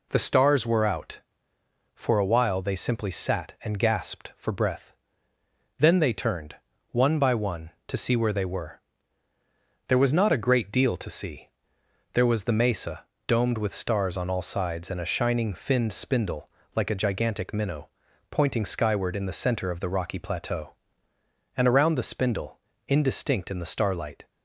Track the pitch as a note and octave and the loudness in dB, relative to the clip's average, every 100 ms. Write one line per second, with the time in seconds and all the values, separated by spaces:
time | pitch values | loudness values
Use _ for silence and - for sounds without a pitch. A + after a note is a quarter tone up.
0 | _ B2 - C3 C#3 C#3+ A#2 A2+ G#2+ E2 | _ 0 2 4 4 2 2 2 2 -2
1 | - - _ _ _ _ _ _ _ _ | -8 -18 _ _ _ _ _ _ _ _
2 | - G#2+ G2 A#2 A#2 F#2+ F#2+ G2 - A#2+ | 0 2 4 4 4 0 -2 -2 -2 -2
3 | G2+ - - G#2 E2+ - A2 G2+ A2 G#2 | -2 -2 0 -2 -4 -10 -6 0 0 0
4 | - - - - - G2 G#2 E2 - _ | -4 -10 -14 -8 -6 0 -2 -2 -16 _
5 | _ _ _ _ _ _ _ _ D3+ F#3 | _ _ _ _ _ _ _ _ 4 6
6 | D3 A2 A#2+ F2 D2+ - _ _ _ A#2+ | 2 2 -2 -2 -8 -16 _ _ _ 2
7 | C3+ D#3 C3+ A#2+ G#2 E2+ D#2+ _ - A#2+ | 2 4 2 2 -2 -4 -10 _ -6 -2
8 | - A#2+ A2+ G2+ F#2+ F#2 D#2 - _ _ | 0 2 2 0 -2 -4 -8 -14 _ _
9 | _ _ _ _ _ _ _ _ - B2+ | _ _ _ _ _ _ _ _ 0 4
10 | C3+ D#3 G#3 C#3 G#2+ B2+ G2 B2+ C3 F2+ | 4 4 2 2 2 2 2 2 2 0
11 | - - F#2 C#2+ - _ _ _ _ _ | -4 -4 -6 -10 -18 _ _ _ _ _
12 | _ - B2 A2+ - A2 B2 A2+ - E2+ | _ 2 2 2 2 2 2 0 -4 -8
13 | _ _ - A#2 B2 A2+ G#2 - - G#2+ | _ _ 0 2 2 0 -2 -2 0 0
14 | F#2+ F#2 F2+ F#2 - G2+ F2+ E2 E2 F2+ | 0 -2 -2 -2 -2 -2 -2 -4 -6 -4
15 | E2 - A#2+ A#2+ A2 F#2 - B2+ A2+ - | -4 0 0 0 -2 -6 -2 0 0 -2
16 | - G2+ F#2+ D2+ - _ _ - G#2 G2+ | -2 -2 -2 -6 -10 _ _ -4 -2 -2
17 | G#2 G2 A2+ G#2 F#2 G#2+ G2+ D#2 - _ | -2 0 -4 -4 -6 -4 -4 -6 -12 _
18 | _ _ _ - C#3+ A#2+ G#2 - A2 G#2 | _ _ _ 0 0 0 -2 0 0 2
19 | F#2 G2 G2 - C3 A#2 F#2 F2 F#2 F#2 | -2 -2 -4 0 0 0 -4 -4 -2 -2
20 | F2 F#2+ - F2+ - E2+ D2+ _ _ _ | -4 -8 -6 -6 -4 -6 -6 _ _ _
21 | _ _ _ _ _ - B2+ C3 D#3 C#3+ | _ _ _ _ _ 0 4 4 4 2
22 | - - B2+ F#2+ D2 - _ _ - C#3+ | -2 0 0 0 -4 -14 _ _ 0 2
23 | C3+ - - A#2 - F#2 E2+ - G2+ F2+ | 2 0 0 -2 -2 -4 -2 0 0 0
24 | D2+ D2+ - _ | -6 -10 -20 _